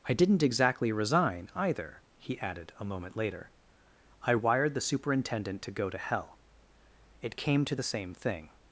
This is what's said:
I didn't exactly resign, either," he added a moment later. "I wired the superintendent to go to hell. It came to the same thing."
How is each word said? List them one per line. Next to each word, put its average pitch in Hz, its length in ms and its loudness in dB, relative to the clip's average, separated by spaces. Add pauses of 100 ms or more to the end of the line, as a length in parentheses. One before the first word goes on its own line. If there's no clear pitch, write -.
I 139 80 0
didn't 175 300 6
exactly 123 480 4
resign, 107 640 2
either," 180 460 -4 (160)
he - 220 -8
added 85 400 -8
a 107 60 -6
moment 95 300 -6
later. 104 360 -4 (720)
"I 123 120 4
wired 123 400 4
the 131 80 -2
superintendent 120 840 -2
to 101 80 -10
go 98 180 -4
to 92 80 -8
hell. - 400 -6 (840)
It 117 140 -6
came 143 300 2
to - 100 -4
the 127 100 -4
same 95 300 -6
thing." 82 360 -6 (220)